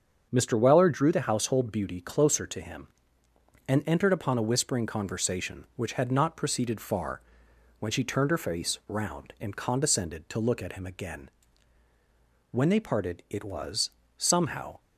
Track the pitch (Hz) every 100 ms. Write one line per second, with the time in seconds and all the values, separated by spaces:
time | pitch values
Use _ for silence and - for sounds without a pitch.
0 | _ _ _ 127 - 110 123 156 185 123
1 | 143 143 117 107 - 131 120 110 95 90
2 | - - 147 - 90 - 87 76 71 _
3 | _ _ _ _ _ _ - 135 151 170
4 | 196 180 - 127 110 127 - 127 110 110
5 | 98 92 - 92 - - - - 117 -
6 | 123 131 160 - 147 - 117 107 - 101
7 | 73 67 - - - _ _ _ 107 -
8 | 123 - 143 165 - 85 85 - - 101
9 | 104 69 - - 101 - - 127 147 -
10 | 87 80 - 113 113 117 92 - 92 90
11 | 95 73 69 _ _ _ _ _ _ _
12 | _ _ _ _ _ 117 151 214 - 113
13 | 90 87 _ 101 98 85 76 107 - _
14 | _ _ - 175 160 135 131 - _